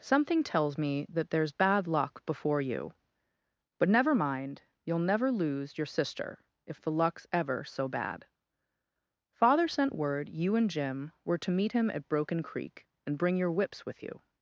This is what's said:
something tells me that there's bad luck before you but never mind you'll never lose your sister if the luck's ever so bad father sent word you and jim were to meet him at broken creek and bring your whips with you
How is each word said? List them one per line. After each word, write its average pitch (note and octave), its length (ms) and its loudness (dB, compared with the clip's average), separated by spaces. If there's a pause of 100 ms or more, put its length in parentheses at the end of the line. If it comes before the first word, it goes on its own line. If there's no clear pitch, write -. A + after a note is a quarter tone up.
something D4+ 380 2
tells D3+ 380 0
me C#3+ 300 -2
that E3 200 -4
there's D#3 220 0
bad G3 340 2
luck D#3 400 -2
before D3 340 -2
you A#2+ 340 -4 (840)
but F3 100 4
never B3+ 280 6
mind C#3 480 -2 (200)
you'll E3 140 -2
never G#3 340 2
lose C#3+ 460 -2
your D3+ 80 -2
sister - 580 -4 (220)
if - 160 -12
the - 80 -4
luck's E3 420 -2
ever C#3+ 320 0
so C3+ 240 -4
bad G#2 380 -6 (1040)
father D4 360 4
sent C#4 280 0
word D3 360 -2
you F3 260 0
and A3+ 140 2
jim C#3 420 -4 (100)
were E3+ 160 0
to - 120 -4
meet F#3+ 220 0
him A3+ 180 2
at - 180 -8
broken D#3 340 0
creek - 440 -10 (200)
and D3 120 -2
bring F3+ 180 2
your F3+ 140 2
whips F3 340 -4
with - 180 -10
you - 220 -12 (200)